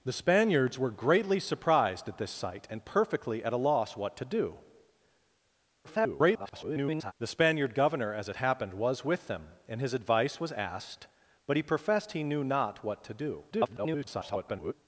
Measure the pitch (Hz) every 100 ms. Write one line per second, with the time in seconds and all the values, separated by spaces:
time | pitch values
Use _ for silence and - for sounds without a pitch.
0 | 127 - - 190 220 156 127 131 127 107
1 | 117 185 202 196 - 160 - 156 107 90
2 | - 95 101 - 95 92 - 110 - 196
3 | 220 156 - 110 113 123 135 143 107 -
4 | 101 - 127 226 110 - - - _ _
5 | _ _ _ _ _ _ _ _ - 220
6 | 220 139 165 220 196 - - 147 139 156
7 | - - 117 - 165 156 135 113 147 151
8 | 107 107 104 98 127 131 101 95 117 131
9 | 139 175 - 92 78 85 - 113 131 123
10 | 107 113 139 - 165 117 98 92 - -
11 | - _ _ _ - 147 156 156 - 208
12 | - 160 147 147 135 135 110 - 107 101
13 | - 107 147 80 - 220 - 120 160 156
14 | - - - 98 - 98 - -